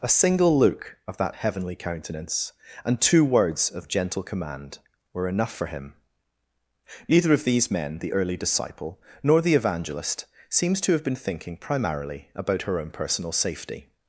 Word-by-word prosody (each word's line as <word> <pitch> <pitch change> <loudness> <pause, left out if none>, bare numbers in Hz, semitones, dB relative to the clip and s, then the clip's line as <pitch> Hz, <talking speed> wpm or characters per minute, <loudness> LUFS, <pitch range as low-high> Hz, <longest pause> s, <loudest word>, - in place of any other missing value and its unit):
A - - -2
single 180 -4 +6
look 135 - +2
of - - -10
that - - -2
heavenly 95 -4 -4
countenance, 80 -1 -5 0.3
and 120 +1 0
two 160 0 +7
words 85 - +3
of - - -12
gentle 95 -1 -2
command, 75 -9 -9 0.3
were 90 0 -3
enough 110 +5 -1
for 85 - -5
him. 70 -3 -11 1.2
Neither 165 -2 +6
of 145 - +3
these 120 -1 +3
men, 80 -2 -3
the - - -6
early 90 -2 -1
disciple, 80 +2 -2 0.2
nor 155 +3 +5
the 165 -3 +4
evangelist, 85 - -2 0.2
seems 185 +2 +2
to 180 -1 +3
have 155 -1 0
been 130 -1 -2
thinking 85 -8 -7
primarily 75 - -4
about - - -2
her - - -2
own - - -9
personal 85 -1 -3
safety. - - -2
95 Hz, 160 wpm, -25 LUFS, -, 1.2 s, two